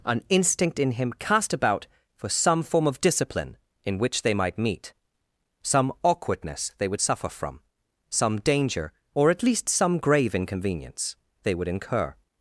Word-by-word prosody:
An 120 -1 -1
instinct 180 -3 +3
in 135 -2 +2
him 120 0 -3
cast 215 - +1
about - - +1 0.3
for - - -9
some 165 -2 +4
form 160 -1 +2
of 140 -2 -2
discipline 180 -4 0 0.3
in 100 -1 -3
which 125 +4 0
they - - +2
might 95 -2 -1
meet, 110 -5 -3 0.7
some 135 -1 +3
awkwardness 175 0 -1
they - - -1
would - - -3
suffer - - +1
from, - - -9 0.5
some 110 -3 +1
danger, 120 - 0 0.2
or 145 +2 +5
at 180 - +1
least 240 -3 +2
some 175 -3 +3
grave 145 -7 +3
inconvenience, 90 -7 -4 0.3
they - - +1
would 90 +1 -4
incur. 95 +2 -3
130 Hz, 160 wpm, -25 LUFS, 100-165 Hz, 0.7 s, or